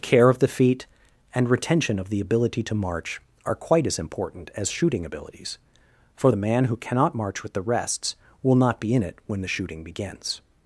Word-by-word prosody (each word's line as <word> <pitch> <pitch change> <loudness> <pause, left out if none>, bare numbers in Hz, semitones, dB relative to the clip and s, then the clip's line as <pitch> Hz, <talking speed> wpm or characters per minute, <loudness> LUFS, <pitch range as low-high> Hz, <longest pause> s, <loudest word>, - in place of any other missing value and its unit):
Care 120 +2 +7
of 130 0 +3
the 135 - +6
feet, 130 0 +2 0.5
and 125 -1 +2
retention 125 -4 +2
of 95 +1 -8
the 105 -2 -1
ability 115 +3 +1
to 110 - -4
march, 90 -5 -4 0.2
are - - -1
quite - - +3
as - - -1
important - - -8
as - - -1
shooting 170 - 0
abilities, 80 - -10 0.6
for 130 - +5
the 110 - +4
man 115 +6 +2
who 120 -2 -1
cannot 130 +7 +1
march 105 -4 -4
with - - -12
the - - -3
rests - - -1 0.3
will 130 -1 +5
not 125 -2 +4
be 110 +1 -2
in 125 - +4
it 85 - -9
when 105 -3 -4
the 95 - -6
shooting 85 -3 -4
begins. 85 +1 -6
115 Hz, 205 wpm, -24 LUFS, 100-125 Hz, 0.6 s, Care